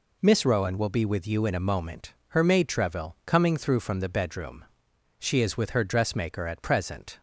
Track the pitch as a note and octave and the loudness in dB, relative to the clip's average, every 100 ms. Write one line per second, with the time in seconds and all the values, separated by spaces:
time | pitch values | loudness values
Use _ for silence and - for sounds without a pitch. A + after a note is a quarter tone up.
0 | _ _ F#3+ G#3+ C3+ G#2 F#2+ F#2 G#2+ A2+ | _ _ 4 4 4 2 2 0 0 0
1 | G#2+ G2+ F#2 G#2+ A2 F2+ F#2+ F#2+ E2 A#1 | 0 0 0 0 0 0 0 0 -2 -12
2 | - _ _ D#3+ E3+ F#3 E3 - F#2 F2 | -18 _ _ 2 4 4 2 -2 -2 -4
3 | D#2+ - - E3+ F3 D#3+ - B2 - F#2+ | -10 -12 0 2 4 0 0 0 0 -4
4 | F#2 G2+ F2 - D2 C#2 - _ _ _ | -2 -2 -4 -6 -10 -12 -20 _ _ _
5 | _ _ - C3+ G#2+ - G#2+ B2 G2+ A#2 | _ _ -2 0 0 -2 -2 -2 0 0
6 | A2 A2+ E2 - E2+ E2 - B2 - B1 | 0 -2 -6 -6 -8 -8 -2 -2 -2 -12
7 | - - | -16 -20